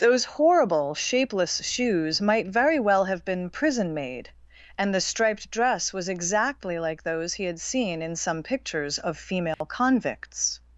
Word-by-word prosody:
Those 245 +1 +6
horrible, 250 - +3
shapeless 210 - +1
shoes 175 -11 +1
might 210 +1 +2
very 275 +10 +3
well 200 -5 +4
have 190 -2 -3
been 180 -2 -4
prison 235 - 0
made, 130 - -8 0.5
and 195 0 0
the 190 - +2
striped 215 +3 0
dress 230 -6 +1
was 190 -1 -5
exactly 190 +1 -1
like 160 -1 -5
those 165 +1 -3
he 200 - -6
had 175 -2 -4
seen 195 -8 -2
in 165 +1 -6
some 165 -1 -3
pictures 155 - -3
of 170 -4 -5
female 165 -4 -4
convicts. 190 - 0
190 Hz, 155 wpm, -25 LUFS, 165-235 Hz, 0.5 s, Those